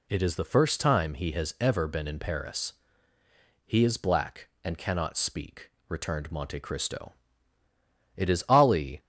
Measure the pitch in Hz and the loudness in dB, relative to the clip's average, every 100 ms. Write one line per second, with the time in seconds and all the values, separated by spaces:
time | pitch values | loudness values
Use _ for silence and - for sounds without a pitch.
0 | _ 101 90 - - 127 151 - 147 117 | _ 0 0 0 0 2 2 2 2 2
1 | 80 76 82 73 76 - 127 92 78 78 | 0 -4 -4 -2 -4 0 0 0 -2 -4
2 | 73 76 87 78 85 - - _ _ _ | -6 -6 -4 -4 -6 -8 -10 _ _ _
3 | _ _ _ _ _ _ _ 110 117 117 | _ _ _ _ _ _ _ 2 2 2
4 | 92 85 - - - _ 92 82 - 87 | 0 0 0 -12 -20 _ -8 -6 -2 -2
5 | 80 - - 85 - - - _ _ 82 | -2 -4 -6 -6 -10 -16 -20 _ _ -6
6 | - 76 73 78 71 71 - 69 - - | -4 -4 -4 -6 -6 -8 -6 -6 -4 -8
7 | - _ _ _ _ _ _ _ _ _ | -12 _ _ _ _ _ _ _ _ _
8 | _ - 92 87 - 135 139 87 69 69 | _ -2 2 2 6 8 8 4 0 -10